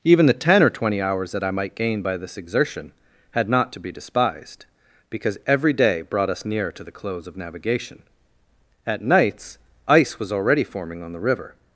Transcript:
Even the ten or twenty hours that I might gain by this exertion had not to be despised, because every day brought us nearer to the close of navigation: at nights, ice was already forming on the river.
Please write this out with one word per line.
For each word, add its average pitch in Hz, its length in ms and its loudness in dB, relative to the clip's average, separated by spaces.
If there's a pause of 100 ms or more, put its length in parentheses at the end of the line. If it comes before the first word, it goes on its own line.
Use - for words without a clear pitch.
Even 165 220 8
the 127 80 6
ten 185 300 4
or 127 60 6
twenty 107 300 -2
hours 95 320 -2
that 98 120 -4
I 95 80 -2
might 98 240 -4
gain 113 260 -2
by 92 160 -4
this 87 200 -10
exertion 90 540 -4 (400)
had 110 160 -2
not 123 260 2
to 104 60 -14
be 90 120 -10
despised, - 760 -4 (440)
because 107 360 -4
every 139 280 2
day 107 280 2
brought 98 280 -2
us 90 140 -4
nearer 107 280 -4
to - 120 -16
the 82 80 -14
close 90 360 -10
of 87 100 -14
navigation: 87 640 -6 (840)
at 107 160 -4
nights, 123 560 0 (300)
ice 156 320 4
was 98 120 -6
already 113 320 2
forming 85 400 -8
on 85 100 -10
the 85 60 -12
river. 107 360 -2 (200)